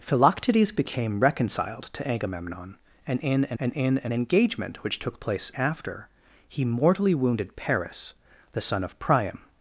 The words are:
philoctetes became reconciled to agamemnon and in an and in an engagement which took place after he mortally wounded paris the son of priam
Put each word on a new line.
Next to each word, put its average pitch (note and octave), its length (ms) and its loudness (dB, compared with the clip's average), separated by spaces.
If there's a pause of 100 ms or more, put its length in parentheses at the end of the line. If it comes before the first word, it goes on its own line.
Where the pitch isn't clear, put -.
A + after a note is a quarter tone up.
philoctetes F#3 680 4
became A2+ 480 -2
reconciled A2+ 720 0
to - 140 -6
agamemnon F#2 680 -6 (320)
and B2+ 140 -2
in C3+ 240 2
an B2 140 -6
and B2 140 -2
in C3 240 0
an A#2 140 -4
engagement A#2+ 720 0
which - 160 -4
took - 220 -8
place - 340 -4
after C3 560 -4 (400)
he C#3 160 -2
mortally E3+ 500 2
wounded B2 400 0
paris - 600 -4 (380)
the A2+ 80 -2
son G2 220 0
of - 160 -8
priam A#2+ 480 0 (140)